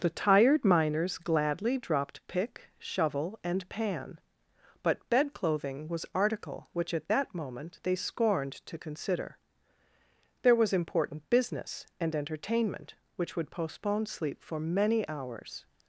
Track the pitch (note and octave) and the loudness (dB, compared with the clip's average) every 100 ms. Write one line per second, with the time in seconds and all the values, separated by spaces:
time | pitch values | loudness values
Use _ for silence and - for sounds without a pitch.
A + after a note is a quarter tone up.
0 | E3+ - - G3 B3 D4 F#3+ E3+ D#3 D3+ | -2 0 6 8 8 6 6 4 4 0
1 | F3 - - D#3+ D3+ D3 G#3+ C4 - D3 | -2 -4 0 2 2 0 -2 -2 0 0
2 | C#3 - - F3+ A3+ - - _ - - | 0 -10 -4 -2 -2 -6 -20 _ -8 0
3 | D#3 C#3+ E3 G#3+ F3 F#3 - G#3 A3 D#3+ | 0 0 -4 -4 -2 -2 -2 -4 -2 -2
4 | B2 D#3 _ _ _ _ - _ E3+ - | -6 -14 _ _ _ _ -20 _ -2 -2
5 | _ A#3+ C#4+ - E3 D#3 C#3 C3+ D#3 E3 | _ 2 2 -2 0 0 -2 -6 -6 -6
6 | - F3+ G#3 G#3+ D#3 C3+ - E3+ F3 E3 | -2 0 2 0 -6 -10 -6 -4 -2 -4
7 | - A#3 C#4 F3 C#3 B2 D#3+ - F#3 F3+ | 0 -2 0 -6 -6 -8 -10 -6 -4 -2
8 | - - A3+ E3+ C3+ - - D#3+ D#3+ D3+ | -4 0 2 2 -2 -8 -12 -10 -8 -8
9 | - E3 - - _ _ _ _ _ _ | -2 -2 -4 -12 _ _ _ _ _ _
10 | _ _ _ _ B3 A#3 A3 F#3 E3+ F3 | _ _ _ _ 4 6 4 2 2 0
11 | - D3+ _ A#3+ B3 C#3 - - - _ | 0 -6 _ 2 2 -6 -8 -14 -16 _
12 | D#3+ D3+ D3 D#3 - A#3 A3 B2 - - | -2 -2 -4 -8 -2 0 0 -2 -10 -20
13 | _ - F3 - D3+ - D#3+ - G#3 G#3 | _ -6 -4 -2 -4 -4 -6 -4 -2 -2
14 | G#3+ - D#3 - - D#3 D#3+ F#3 G#3+ A3+ | -2 -4 -4 -4 -8 -4 -2 0 2 2
15 | - D3+ B2+ A#2 - - _ _ | -2 -6 -6 -10 -12 -16 _ _